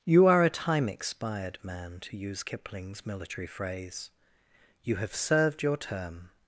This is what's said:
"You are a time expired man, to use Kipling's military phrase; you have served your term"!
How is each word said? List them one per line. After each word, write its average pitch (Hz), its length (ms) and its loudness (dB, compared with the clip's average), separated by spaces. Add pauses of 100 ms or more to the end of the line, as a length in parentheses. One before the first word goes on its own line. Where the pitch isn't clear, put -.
"You 175 220 8
are 185 160 8
a 170 80 6
time 151 400 0
expired 98 720 -6
man, 90 400 -10
to - 160 -12
use 98 240 -6
Kipling's 98 680 -10
military 95 420 -8
phrase; 92 640 -8 (720)
you 113 140 0
have 95 180 -6
served 156 480 2
your 143 140 2
term"! 90 560 -8 (160)